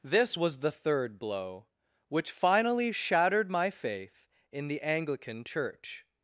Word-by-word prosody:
This 210 - +4
was 170 -5 0
the 155 +1 0
third 140 -8 -2
blow, 95 -1 -7 0.4
which 160 +2 -1
finally 230 +5 +3
shattered 190 +1 +3
my 175 +2 +2
faith 100 - -8 0.2
in 140 +1 -7
the 145 0 -4
Anglican 145 -7 -3
Church. - - -6
155 Hz, 135 wpm, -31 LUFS, 125-185 Hz, 0.4 s, This